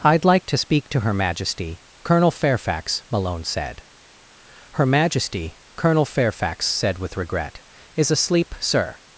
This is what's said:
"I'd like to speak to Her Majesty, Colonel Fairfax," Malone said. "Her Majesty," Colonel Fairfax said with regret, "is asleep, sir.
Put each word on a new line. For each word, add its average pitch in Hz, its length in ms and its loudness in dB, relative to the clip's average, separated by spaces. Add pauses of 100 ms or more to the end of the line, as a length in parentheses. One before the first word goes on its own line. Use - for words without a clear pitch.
"I'd 156 220 4
like 180 220 4
to 135 100 -2
speak - 360 0
to 135 100 0
Her 104 120 0
Majesty, 90 720 -4 (220)
Colonel 170 260 4
Fairfax," - 800 -2
Malone 90 320 -2
said. - 400 -8 (880)
"Her 139 140 2
Majesty," 131 720 0 (160)
Colonel 160 300 2
Fairfax 104 640 -2
said 95 320 -2
with 92 180 -8
regret, 85 460 -6 (340)
"is 156 120 2
asleep, 170 520 0
sir. - 380 -2 (180)